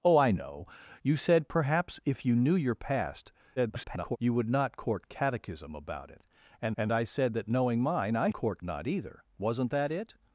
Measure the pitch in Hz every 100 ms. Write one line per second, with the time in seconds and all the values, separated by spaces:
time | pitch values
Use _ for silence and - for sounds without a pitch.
0 | 180 156 131 90 69 71 - - - -
1 | 131 151 - 165 147 170 139 160 - -
2 | - 135 127 120 127 185 131 113 - 135
3 | 78 71 - _ _ - 117 - - -
4 | - 123 120 120 113 135 135 - - 101
5 | _ - 139 123 - 87 76 76 76 76
6 | 67 - _ _ - - 113 113 107 113
7 | 117 - 131 113 104 123 123 117 131 170
8 | 101 113 180 - 117 90 87 73 85 190
9 | 101 - _ - 104 120 123 143 147 165
10 | 220 - _